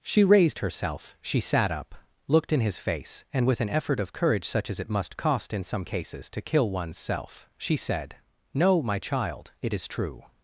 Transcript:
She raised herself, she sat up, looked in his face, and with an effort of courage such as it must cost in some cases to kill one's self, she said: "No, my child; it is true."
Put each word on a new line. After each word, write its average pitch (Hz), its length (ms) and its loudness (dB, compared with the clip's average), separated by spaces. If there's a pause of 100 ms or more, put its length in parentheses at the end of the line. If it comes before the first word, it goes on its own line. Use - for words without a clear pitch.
She - 200 6
raised 190 360 6
herself, - 600 -4
she - 180 0
sat 107 320 2
up, 78 220 -6 (340)
looked 156 240 4
in 139 100 2
his 107 160 0
face, - 540 -4
and 127 140 0
with 123 160 2
an 110 80 0
effort 139 300 0
of 98 140 -4
courage 117 320 0
such - 240 -2
as 101 100 -4
it 98 100 -6
must 101 280 -2
cost - 360 -2
in 98 100 -2
some 98 220 -4
cases - 460 -6
to - 120 -6
kill 127 280 2
one's 87 280 -4
self, - 600 -6
she - 180 -2
said: 78 400 -4 (380)
"No, 175 280 4
my 104 160 -2
child; 104 540 -4 (100)
it 110 120 -2
is 92 140 -4
true." 71 360 -4 (200)